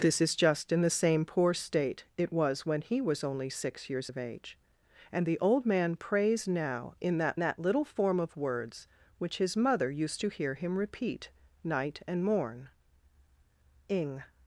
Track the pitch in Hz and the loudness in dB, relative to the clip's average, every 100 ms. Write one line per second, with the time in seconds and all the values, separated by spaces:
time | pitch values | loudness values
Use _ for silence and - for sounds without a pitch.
0 | 170 - 160 - 165 147 - 165 170 - | 4 4 0 4 4 4 0 2 2 4
1 | 170 160 160 - 175 170 - 160 135 - | 4 4 2 4 4 2 0 0 0 -4
2 | - - 170 165 147 135 160 151 - 254 | -10 -4 -2 2 2 2 0 -2 0 0
3 | 226 147 143 139 131 - 135 - - 131 | 0 0 -2 -4 -4 -4 -6 -6 -6 -4
4 | 127 127 123 110 - - _ _ _ - | -4 -8 -8 -10 -16 -20 _ _ _ -20
5 | - - 165 165 185 269 240 190 170 170 | -6 -2 0 2 4 4 4 2 2 -2
6 | - 202 208 226 190 175 151 123 127 - | 0 2 2 2 0 -2 -2 -4 -8 -6
7 | 180 165 156 - 170 - 175 254 294 - | -2 0 0 0 -2 0 0 0 0 0
8 | 196 180 165 156 139 120 117 - - _ | 2 2 -2 -4 -2 -2 -6 -14 -20 _
9 | _ _ 175 - 185 214 254 233 131 147 | _ _ -8 -2 -2 2 2 2 0 0
10 | 156 - 208 - 143 135 175 185 208 - | -4 -2 -4 -2 -4 -2 -4 -2 -4 -4
11 | 226 - - _ - _ 165 147 143 - | -4 -4 -12 _ -20 _ -2 0 -2 -6
12 | - 180 190 214 120 120 131 _ _ _ | -6 -2 2 2 0 -6 -16 _ _ _
13 | _ _ _ _ _ _ _ - - 196 | _ _ _ _ _ _ _ -20 -4 -2
14 | 147 135 - _ | -2 -6 -14 _